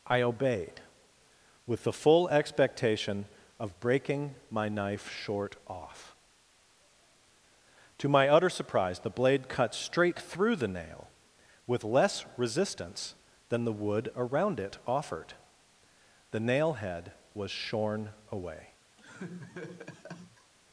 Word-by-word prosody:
I 125 0 +4
obeyed, 120 +1 0 0.9
with - - -3
the - - 0
full 165 +4 +7
expectation 120 -9 +2 0.3
of 100 -6 -9
breaking 140 +3 0
my 110 -1 -1
knife 100 -1 -4
short 100 -2 -5
off. - - -14 1.8
To 140 - 0
my 140 -1 +8
utter 165 +5 +8
surprise, 90 - -1
the - - -6
blade 130 +2 +3
cut - - 0
straight 175 0 +2
through 210 +7 +1
the 160 - -1
nail, 85 -4 -11 0.6
with 120 -1 -1
less 135 - +3
resistance 125 - -3 0.3
than 120 0 0
the 115 -1 -1
wood 105 +1 -2
around 145 - 0
it 100 +1 -7
offered. - - -3 1.0
The 110 - -3
nail 135 +8 +3
head 85 - -8 0.2
was 100 -2 -6
shorn 110 -1 -3 0.2
away. 90 -7 -10
120 Hz, 110 wpm, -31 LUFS, 105-145 Hz, 1.8 s, my